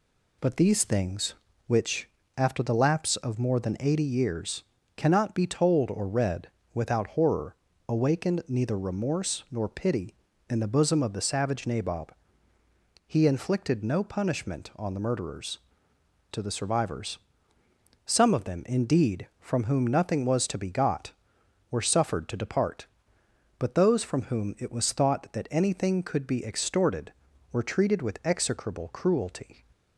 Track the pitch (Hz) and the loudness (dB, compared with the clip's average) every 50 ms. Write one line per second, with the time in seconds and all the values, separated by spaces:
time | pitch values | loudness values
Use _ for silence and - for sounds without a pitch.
0 | _ _ _ _ _ _ _ _ - 131 - - 165 202 214 - - - 113 98 | _ _ _ _ _ _ _ _ -2 -2 2 4 4 4 4 2 2 0 0 0
1 | 92 92 95 104 - - - _ _ _ _ _ _ - 120 113 110 - - - | 0 -2 -4 -4 -6 -6 -8 _ _ _ _ _ _ 2 2 2 4 2 -6 -6
2 | - _ _ _ _ _ _ - 131 131 - - 127 - 120 113 131 143 156 156 | -8 _ _ _ _ _ _ 0 0 0 0 -2 -2 0 2 4 4 4 2 0
3 | - - - - - 123 107 107 120 127 127 123 110 113 104 - 127 143 151 156 | 0 -2 -4 -2 -2 -6 -2 -2 0 2 0 0 0 -2 -4 0 0 0 2 2
4 | 151 143 120 127 131 104 82 82 - - - - _ _ _ _ _ _ _ - | 0 0 2 2 2 0 0 -4 -6 -8 -8 -10 _ _ _ _ _ _ _ 0
5 | - 151 170 202 214 - - 185 180 175 - - 175 180 175 156 123 - 101 104 | 4 4 4 4 2 0 0 -2 -2 -2 2 2 4 4 6 4 2 0 -2 -4
6 | 101 95 101 120 120 98 85 87 - - _ _ _ _ _ 117 113 - 123 113 | -4 0 2 2 2 2 0 -2 -8 -14 _ _ _ _ _ -4 0 0 0 0
7 | 104 - - 156 160 151 107 80 73 - - _ _ _ _ _ _ - 117 113 | 0 -2 0 2 4 4 4 2 -2 -6 -12 _ _ _ _ _ _ -4 0 0
8 | 123 139 160 170 - 180 175 170 - - 127 123 127 117 110 98 95 95 90 98 | 2 2 2 2 0 -2 -2 -2 -2 -2 0 0 0 0 0 -2 -2 -2 -2 -2
9 | 113 135 156 185 190 - - - - _ 127 117 107 98 _ - - - - 113 | -2 -2 -2 -2 -4 -4 -6 -8 -10 _ -4 -4 -4 -4 _ -2 -2 0 0 0
10 | 92 107 _ _ _ _ _ _ _ _ 120 113 110 104 110 143 156 147 165 156 | -4 -8 _ _ _ _ _ _ _ _ -2 -2 0 2 4 2 4 4 2 0
11 | 135 104 101 98 - - - 135 139 139 139 127 - 120 120 113 98 92 87 80 | 0 0 -2 -4 -4 -2 0 0 0 -2 -2 -4 -4 -2 -2 -2 -2 -2 -4 -4
12 | 78 - - _ _ _ _ _ _ _ _ _ _ _ _ _ _ _ _ _ | -8 -12 -16 _ _ _ _ _ _ _ _ _ _ _ _ _ _ _ _ _
13 | _ _ - 156 156 151 135 123 - - 190 196 - - 131 107 104 110 139 185 | _ _ 2 4 4 4 4 2 0 -2 -2 -2 0 -2 -2 -2 0 -2 -2 -2
14 | 202 - - 202 202 180 143 - - 101 85 76 - - - - 107 98 95 101 | -2 -4 -4 -2 -2 -2 -2 -4 -6 -8 -8 -8 -10 -16 -12 -8 -6 -6 -4 -2
15 | 101 113 120 - 90 76 73 - - - - - _ _ _ _ _ _ _ _ | -2 -2 -2 -2 -4 -8 -10 -10 -10 -12 -12 -12 _ _ _ _ _ _ _ _
16 | _ _ _ _ _ _ - 117 98 101 - - 101 95 113 117 113 98 76 65 | _ _ _ _ _ _ -8 -6 -6 -6 -6 -6 -2 0 0 0 0 -2 -4 -8
17 | - - - - _ _ _ _ _ _ _ _ _ _ _ _ _ _ _ _ | -10 -12 -12 -14 _ _ _ _ _ _ _ _ _ _ _ _ _ _ _ _
18 | _ - - - 233 240 185 117 - 98 90 87 - - 123 131 120 113 151 175 | _ -2 4 4 6 6 4 0 0 -4 -8 -8 -6 -2 0 0 2 4 4 4
19 | 160 110 92 87 - - _ _ - - - 127 110 104 139 135 123 117 123 160 | 4 4 2 -4 -10 -16 _ _ -6 -2 0 0 0 0 0 0 2 2 2 2
20 | 180 - 170 147 127 127 131 127 - - - 98 101 92 90 131 135 123 87 - | 2 2 0 0 2 0 0 0 0 -4 -4 -6 -6 -4 0 2 2 2 0 -2
21 | - - _ _ _ _ _ _ _ _ _ _ _ _ - 120 - - - 165 | -8 -16 _ _ _ _ _ _ _ _ _ _ _ _ -4 -2 0 2 4 4
22 | 151 - - 85 80 - - 95 107 - - 139 117 85 - - - _ _ _ | 4 2 0 -4 -4 -6 -6 -6 -6 -2 0 0 0 0 -2 -10 -20 _ _ _
23 | _ _ _ _ _ _ _ _ _ _ _ _ 127 120 - 165 185 214 240 220 | _ _ _ _ _ _ _ _ _ _ _ _ -4 0 4 4 6 6 4 2
24 | - - - 135 - - 127 113 104 101 98 - 123 - - 117 - - - - | -2 -2 -4 -4 -2 -2 -4 -2 -2 -4 -6 -8 -10 -6 -4 -2 -2 -2 2 2
25 | 143 135 139 - - - - 110 98 - 147 156 190 202 185 - - 190 185 185 | 2 2 2 0 -4 -8 -8 -8 -8 -2 0 0 0 0 0 0 0 0 0 -2
26 | 175 - - 147 135 - 131 120 - 110 - - - - - 180 190 151 101 80 | -2 -2 -4 -4 -2 -2 -4 -4 -4 -6 -6 -6 -6 -2 0 2 2 2 2 -2
27 | 76 - _ _ _ _ _ _ _ _ - 123 117 - - - 196 202 208 185 | -8 -12 _ _ _ _ _ _ _ _ -2 -2 -2 0 2 2 4 4 2 0
28 | 139 107 - - - 160 175 - - - 123 - - 110 90 87 85 - - - | 0 -4 -6 -2 -2 -2 0 0 0 -4 -4 -4 -6 -8 -6 -6 -10 -10 -12 -2
29 | - 180 180 135 95 92 - - - - - - _ _ _ _ _ _ _ | 0 2 2 2 0 -4 -8 -12 -18 -18 -20 -20 _ _ _ _ _ _ _